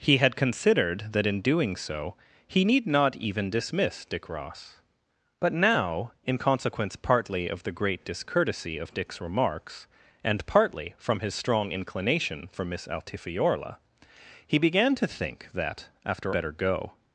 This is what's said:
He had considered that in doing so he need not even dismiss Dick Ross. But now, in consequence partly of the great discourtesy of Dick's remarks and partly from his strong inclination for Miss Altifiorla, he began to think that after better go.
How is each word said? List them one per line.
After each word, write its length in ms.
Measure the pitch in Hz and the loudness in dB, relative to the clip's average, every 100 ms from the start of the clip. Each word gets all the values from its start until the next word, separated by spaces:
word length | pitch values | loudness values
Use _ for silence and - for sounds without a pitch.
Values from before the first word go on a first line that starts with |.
He 140 | - 135 | 6 6
had 180 | 135 | 6
considered 760 | - 131 - 208 202 87 92 107 | 4 0 2 4 4 2 -2 -2
that 140 | 104 104 | 0 2
in 140 | 98 | 2
doing 340 | 123 165 120 | 2 2 0
so 400 | 90 - 76 76 - - _ _ | -4 -6 -6 -6 -8 -20 _ _
he 180 | 190 | 2
need 220 | 190 262 220 | 4 4 4
not 280 | 143 139 - | 4 4 2
even 340 | 110 101 98 | -2 0 0
dismiss 520 | 113 - - 87 - | -2 -2 0 -2 -2
Dick 260 | - 90 - | -6 -6 -6
Ross. 520 | 80 71 - - - _ _ _ _ _ _ | -8 -8 -12 -20 -20 _ _ _ _ _ _
But 140 | 175 | -2
now, 600 | 165 202 220 92 82 117 _ | 4 4 4 2 -2 -4 _
in 140 | - 127 | -2 0
consequence 560 | - 131 120 - 101 | 2 2 0 -2 -4
partly 520 | - - 123 107 92 87 | -4 2 2 2 -2 -2
of 140 | 90 | -4
the 100 | - | -6
great 320 | 85 101 90 | -2 -2 -2
discourtesy 760 | - 87 - 175 147 - 85 80 | -6 -8 -2 0 0 -2 -6 -8
of 160 | 82 | -6
Dick's 260 | 104 90 - | -6 -6 -8
remarks 640 | 85 101 117 78 - - - _ - _ | -4 0 0 -2 -12 -18 -20 _ -20 _
and 200 | - 104 - | -2 -2 4
partly 480 | 202 220 80 80 - | 4 4 -2 -10 -8
from 220 | - 110 | -2 0
his 160 | 107 | -2
strong 360 | - - 110 101 | -4 0 0 0
inclination 760 | 82 92 95 98 160 - 76 78 | -4 -4 -2 0 0 -2 -6 -10
for 140 | - | -8
Miss 220 | 90 87 - | -6 -6 -6
Altifiorla, 880 | 80 - 104 - 87 165 90 - - _ _ - - - - _ | -8 -8 -12 -8 -2 0 0 -6 -14 _ _ -20 -20 -20 -20 _
he 100 | 151 | 2
began 380 | 160 180 254 | 4 4 2
to 100 | 269 | 2
think 440 | 208 - 78 58 - | -2 -2 -6 -6 -8
that 360 | 92 78 - - _ | -4 -4 -6 -16 _
after 320 | - 95 98 | -6 -4 0
better 220 | 92 78 | 0 -2
go. 400 | 78 95 90 - _ _ | -2 0 0 -4 _ _